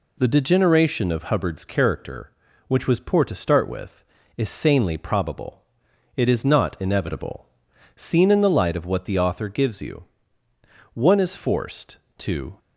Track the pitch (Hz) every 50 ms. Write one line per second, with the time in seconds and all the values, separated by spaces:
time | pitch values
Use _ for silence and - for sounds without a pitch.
0 | _ _ _ _ 131 120 120 147 135 - 175 190 190 175 160 160 165 151 - -
1 | 104 90 82 80 - - 117 98 87 87 80 - - - - 143 131 113 80 -
2 | - - 65 57 55 - _ _ _ _ _ _ _ _ 131 127 - - 123 -
3 | _ - - 170 139 - 92 - - - 147 135 - - 62 52 50 - _ _
4 | _ _ _ _ _ _ _ - 117 - - - - 156 143 135 110 87 82 78
5 | - - 113 101 87 80 71 - - - - _ _ _ _ _ _ _ _ _
6 | _ _ _ - 123 120 123 117 - 139 151 135 95 78 - - 92 92 101 101
7 | 85 - 71 67 - - - - _ _ _ _ _ _ _ _ _ _ _ -
8 | - - - 165 185 196 208 208 202 196 175 127 92 87 82 87 85 90 95 90
9 | - - 95 90 90 90 90 - 110 101 104 - 139 127 104 - 76 57 50 80
10 | 85 _ _ _ _ _ _ _ _ _ _ _ _ _ _ - _ _ _ 113
11 | 117 165 202 202 185 170 - - - 127 98 73 52 - - - - - - _
12 | _ _ _ - - - 90 73 65 78 95 _ _ _ _